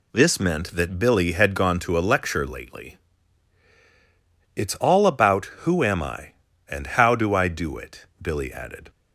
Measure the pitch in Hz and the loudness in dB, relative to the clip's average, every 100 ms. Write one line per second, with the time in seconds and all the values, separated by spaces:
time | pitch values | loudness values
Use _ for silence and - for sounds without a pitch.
0 | _ 110 165 - 92 78 - - 90 92 | _ 4 4 4 0 -2 -6 -4 -4 0
1 | 117 107 87 85 104 95 95 87 - 85 | 2 2 2 2 2 4 0 0 -2 -2
2 | 92 143 - 80 67 62 62 - 64 - | 0 0 -2 -4 -6 -8 -14 -16 -18 -20
3 | _ _ _ _ _ _ _ _ _ _ | _ _ _ _ _ _ _ _ _ _
4 | _ _ _ _ _ - 104 - 135 185 | _ _ _ _ _ -8 -6 -2 2 4
5 | 202 135 104 98 - - 165 175 113 90 | 4 4 4 4 -2 -6 -2 0 0 0
6 | 69 55 - _ _ _ _ 71 71 - | -4 -8 -14 _ _ _ _ -10 -4 2
7 | 117 117 107 95 92 80 80 60 - - | 4 4 0 2 0 -2 -8 -8 -14 -20
8 | - _ 82 73 65 62 62 - - _ | -20 _ -6 -6 -6 -10 -14 -16 -20 _
9 | _ | _